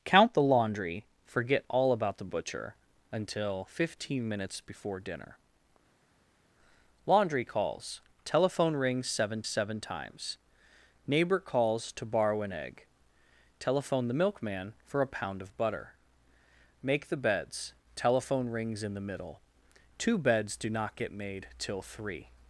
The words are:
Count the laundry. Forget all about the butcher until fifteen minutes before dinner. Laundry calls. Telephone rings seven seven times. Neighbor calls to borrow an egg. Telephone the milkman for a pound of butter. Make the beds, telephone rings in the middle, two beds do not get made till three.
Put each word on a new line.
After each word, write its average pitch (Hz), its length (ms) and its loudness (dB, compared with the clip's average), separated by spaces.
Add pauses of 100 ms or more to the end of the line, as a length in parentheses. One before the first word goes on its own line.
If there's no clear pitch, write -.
Count 214 280 8
the - 80 4
laundry. 107 640 2 (240)
Forget 123 420 0
all 131 240 4
about 107 240 -2
the - 60 -12
butcher 82 520 -6 (360)
until 104 600 -4
fifteen 139 560 -4
minutes 101 380 -6
before 98 340 -8
dinner. 90 380 -12 (1700)
Laundry 156 400 4
calls. - 560 -4 (240)
Telephone 165 500 4
rings 127 340 0
seven 110 380 -2
seven 107 340 -2
times. - 560 -10 (680)
Neighbor 175 340 2
calls 113 560 0
to - 80 -8
borrow 107 380 2
an 98 100 -4
egg. 69 320 -8 (760)
Telephone 131 480 0
the 120 80 -2
milkman 110 580 -2 (140)
for 139 140 -2
a 131 60 4
pound 98 360 -6
of 95 140 -14
butter. 107 380 -2 (880)
Make 139 260 -2
the 165 80 -2
beds, 107 580 -2 (200)
telephone 127 540 2
rings 113 340 -4
in 101 120 -4
the 98 60 -6
middle, 90 400 -8 (580)
two 233 180 2
beds 113 400 2
do 110 140 -4
not 110 260 -4
get - 160 -6
made 98 340 -8 (120)
till 98 240 -6
three. 101 480 -10 (200)